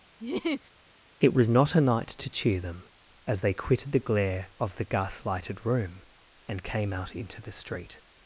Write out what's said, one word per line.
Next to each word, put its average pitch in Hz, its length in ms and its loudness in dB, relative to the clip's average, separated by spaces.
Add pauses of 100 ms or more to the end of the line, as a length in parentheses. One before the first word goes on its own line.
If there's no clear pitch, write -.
(1200)
It 127 100 6
was 120 140 6
not 131 280 6
a 160 60 8
night 123 260 2
to - 240 -6
cheer 98 280 0
them, 87 300 -10 (380)
as 107 140 -2
they 101 120 2
quitted - 380 0
the 135 100 4
glare 98 460 0 (100)
of 104 180 -4
the - 80 -4
gas 101 400 -2
lighted 95 400 -4
room, 98 380 -2 (460)
and 101 160 -6
came 104 280 -2
out 92 220 -6
into 92 260 -8
the 110 120 -12
street. - 500 -10 (240)